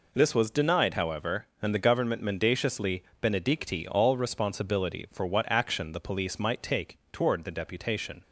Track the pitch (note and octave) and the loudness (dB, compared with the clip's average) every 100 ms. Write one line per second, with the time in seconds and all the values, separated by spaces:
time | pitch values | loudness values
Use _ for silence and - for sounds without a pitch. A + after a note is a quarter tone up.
0 | _ A#2+ D3+ A#2+ A2 D3 D3+ F3 G#2+ G2+ | _ 2 4 4 2 2 2 4 2 2
1 | E2 D#2 E2+ G2 - _ G#2+ G#2 A#2+ A#2+ | -2 -2 -2 -4 -6 _ -2 2 4 4
2 | A#2 A#2 G#2+ G2 A2 B2+ C3+ - G2+ F#2 | 2 -2 -2 0 2 2 -2 -2 -4 -4
3 | _ _ A2+ G2 F2+ D#3 - E2 E2+ G2+ | _ _ 0 0 0 -2 -2 -6 0 2
4 | A#2+ B2+ B2 - G#2 - G2 G2+ F#2 E2+ | 4 2 -2 -2 -2 -2 -2 0 0 -4
5 | - - F#2 G2+ - A2+ - - D#2+ D#2+ | -12 -6 0 0 2 0 0 -4 -4 -6
6 | - G2 F#2 - G#2+ B2+ - B2 D#2+ - | -4 -2 -2 -2 -2 -2 -2 -2 -4 -14
7 | _ - E3+ F2+ E2+ E2 D#2+ F2+ - G#2+ | _ -2 0 0 -4 -8 -8 -6 -4 -4
8 | - - _ | -6 -12 _